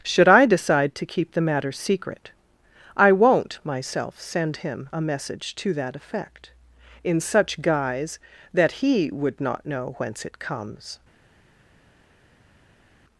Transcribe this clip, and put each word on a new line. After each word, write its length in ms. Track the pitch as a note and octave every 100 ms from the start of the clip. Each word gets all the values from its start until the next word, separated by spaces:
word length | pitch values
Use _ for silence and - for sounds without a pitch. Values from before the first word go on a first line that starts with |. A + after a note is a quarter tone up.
Should 240 | - - F3+
I 180 | G#3
decide 500 | C4 F3+ - D3+ C#3+
to 100 | -
keep 280 | E3 - D#3+
the 80 | E3+
matter 300 | D#3+ C#3+ C#3
secret, 600 | - - F#3+ - - - _ _ _ _ _ - -
I 140 | G3+
won't 480 | F#3+ A#3+ G3 - -
myself 560 | D#3 C3 C3 D#3 A#2 -
send 380 | - F3 D#3+ D3
him 320 | D#3+ A#2+ C3+
a 100 | E3
message 540 | D#3 C#3 - - - -
to 180 | G3+
that 220 | D3 B2+ C#3
effect, 540 | - G#3+ - - - _ _ _ - -
in 160 | F3+ E3
such 420 | - A3 F#3+ -
guise 560 | D#3+ D3+ C3 B2+ D#3+ - _ - -
that 200 | - D#3+
he 360 | - C4+ B3+ D3+
would 280 | C#3 C#3+ -
not 280 | C3+ A#2+
know 300 | - C#3 B2+ C3
whence 280 | A#2+ G#2+
it 140 | - -
comes. 600 | - C3+ G#2 - - - _ _ _ _ _ _ _ _ _ _ _ _ _ _ _ _ _ _ _ _ _